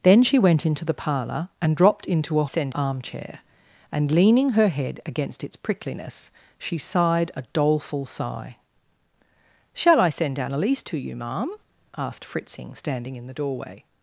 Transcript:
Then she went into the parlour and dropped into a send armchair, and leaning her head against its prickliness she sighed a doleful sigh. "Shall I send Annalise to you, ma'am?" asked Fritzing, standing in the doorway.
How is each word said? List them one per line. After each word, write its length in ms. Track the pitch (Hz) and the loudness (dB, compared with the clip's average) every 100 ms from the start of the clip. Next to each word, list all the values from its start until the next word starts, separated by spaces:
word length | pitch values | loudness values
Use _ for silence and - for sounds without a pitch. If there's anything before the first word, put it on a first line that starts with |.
Then 200 | 180 208 | 8 6
she 160 | 247 269 | 6 4
went 260 | 190 160 | 6 4
into 180 | 160 147 | 2 -2
the 100 | 160 | -4
parlour 560 | 156 - 139 120 127 175 _ | -4 -4 -4 -4 -6 -8 _
and 140 | 156 | 0
dropped 320 | 151 185 - - | 6 4 4 -2
into 320 | 165 151 151 | -2 0 0
a 60 | |
send 300 | 143 - 139 | 0 -2 -2
armchair, 680 | 147 139 135 - - - - _ _ _ _ _ | -2 -2 -4 -8 -10 -12 -14 _ _ _ _ _
and 200 | 147 147 | -2 2
leaning 400 | 160 196 240 277 | 6 6 6 4
her 180 | 220 208 | 4 2
head 320 | 143 131 131 | 2 -4 -6
against 380 | - 131 143 - | -6 -4 -4 -6
its 120 | - | -10
prickliness 760 | - - 190 139 127 82 - - _ _ _ | -8 -6 -4 -6 -8 -10 -14 -18 _ _ _
she 200 | - 165 | -8 -6
sighed 540 | - 185 170 170 170 | -2 0 2 2 0
a 80 | - 127 | -6 -4
doleful 520 | 156 147 151 - 143 | 0 2 2 -2 -8
sigh. 520 | 135 - 120 120 117 120 _ _ _ _ _ _ _ _ _ _ _ | -6 -6 -6 -6 -12 -16 _ _ _ _ _ _ _ _ _ _ _
"Shall 260 | - 349 302 | 0 4 6
I 100 | 175 | 4
send 300 | - 151 135 | 2 -2 -2
Annalise 440 | 127 139 202 269 | -2 -2 0 -2
to 140 | - 151 | -4 -6
you, 180 | 131 | -6
ma'am?" 380 | 123 120 135 269 415 _ _ _ - | -8 -6 -6 -6 -10 _ _ _ -8
asked 260 | 127 - | -8 -8
Fritzing, 520 | - 160 - - 120 | -8 -10 -8 -12 -12
standing 400 | 120 - 127 120 | -8 -6 -6 -6
in 120 | 127 123 | -10 -10
the 60 | |
doorway. 500 | 131 143 131 - 98 _ _ | -6 -6 -6 -10 -14 _ _